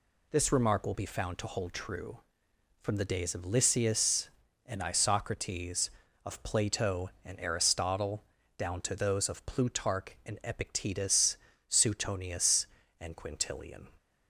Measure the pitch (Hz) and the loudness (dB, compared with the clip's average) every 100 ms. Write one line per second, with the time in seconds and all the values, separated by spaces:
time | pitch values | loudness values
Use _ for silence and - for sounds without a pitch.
0 | _ _ _ 147 - 139 117 101 - 101 | _ _ _ 0 4 4 6 4 2 -2
1 | 101 - 90 90 - - 87 - - 92 | -4 -4 -4 -4 -6 -6 -4 -6 -6 -6
2 | - 120 _ _ _ _ _ _ - 101 | -8 -12 _ _ _ _ _ _ -2 0
3 | 98 92 87 90 90 123 - 127 113 110 | 0 0 -2 -4 0 4 4 4 2 2
4 | - - - _ _ _ - 104 85 - | 2 2 -2 _ _ _ -10 -6 -2 2
5 | - 101 - 107 - 90 87 87 - - | 4 2 0 -4 -4 -4 -4 -4 -4 -6
6 | _ _ - - - 113 104 - 107 92 | _ _ -12 -10 -2 0 0 2 0 0
7 | 92 - 90 95 92 85 - - 90 98 | -4 -10 -14 -6 -4 2 2 2 0 0
8 | 104 104 _ _ _ - 92 90 - 98 | -2 -4 _ _ _ -6 -4 -4 -4 0
9 | 101 98 - - - - 123 - 110 95 | 0 2 0 -4 -6 0 0 0 0 -2
10 | - - - 107 - - - - 104 95 | -4 -16 -12 -8 -8 -6 -6 -4 -2 -2
11 | 98 - - - - _ _ - 117 101 | 2 4 4 0 -16 _ _ 4 4 2
12 | - 98 90 87 - - - - _ _ | -4 -4 -6 0 2 2 0 -14 _ _
13 | 82 82 - 73 - - - - - - | -12 -10 -10 -6 -4 -4 -10 -14 -18 -20
14 | _ _ | _ _